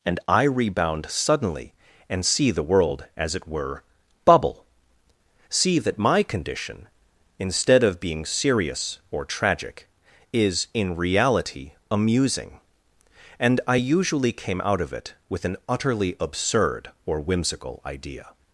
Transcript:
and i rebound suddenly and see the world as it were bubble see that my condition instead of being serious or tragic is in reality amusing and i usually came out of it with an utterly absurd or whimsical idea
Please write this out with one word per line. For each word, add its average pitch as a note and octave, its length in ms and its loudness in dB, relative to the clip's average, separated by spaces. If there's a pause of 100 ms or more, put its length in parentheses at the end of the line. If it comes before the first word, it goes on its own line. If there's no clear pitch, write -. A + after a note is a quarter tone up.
and F2 220 0
i G2+ 160 4
rebound G2 680 0
suddenly F2+ 640 -2 (360)
and F2+ 160 -2
see - 260 2
the E2 120 0
world D#2+ 420 2 (100)
as D#2+ 200 -4
it - 120 -8
were C#2 360 -8 (420)
bubble - 400 4 (840)
see F3+ 300 2
that G#2+ 200 -2
my C#3+ 240 4
condition - 680 -8 (500)
instead A#2+ 440 4
of F#2+ 180 2
being D#2+ 240 -4
serious F#2+ 760 -2 (140)
or D2 120 -4
tragic - 640 -2 (440)
is G2+ 420 2
in F#2+ 220 0
reality F2+ 760 0 (200)
amusing A2+ 600 0 (880)
and B2 300 2
i B2+ 80 0
usually C3 580 0
came - 300 -6
out G2 180 0
of C2+ 120 -4
it - 220 -12 (140)
with F#2 160 -4
an F#2+ 120 -2 (100)
utterly A#2 540 -2
absurd D#2 680 -2 (140)
or D#2 140 -2
whimsical D#2+ 680 -4
idea C#2 420 -12 (260)